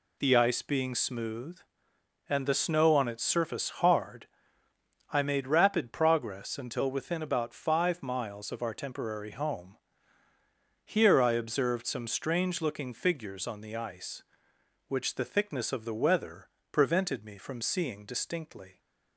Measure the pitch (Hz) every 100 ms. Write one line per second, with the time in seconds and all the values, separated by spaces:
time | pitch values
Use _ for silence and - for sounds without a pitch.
0 | _ _ 139 123 120 120 - 139 127 123
1 | - 120 113 113 139 175 _ _ _ _
2 | _ _ _ 143 135 135 - 156 160 151
3 | 127 113 - 170 165 113 - - 180 143
4 | 101 117 - _ _ _ _ _ _ _
5 | _ 147 143 143 131 160 196 - 127 -
6 | 160 165 120 98 98 - 123 135 135 135
7 | - 165 151 131 117 - - 160 175 175
8 | 131 127 110 101 - 127 120 107 139 127
9 | 113 107 104 110 151 107 90 - _ _
10 | _ _ _ _ _ _ _ _ - 208
11 | 220 147 123 117 113 - 123 120 - 131
12 | 117 - 156 170 185 175 160 - 131 117
13 | 180 151 107 98 - 104 107 113 113 78
14 | - - _ _ _ _ _ _ _ 135
15 | - - 123 202 208 135 113 123 113 110
16 | 147 180 82 85 - _ _ - 131 170
17 | 185 123 104 101 - 123 - - 156 101
18 | 104 123 - 165 156 107 92 _ _ _
19 | _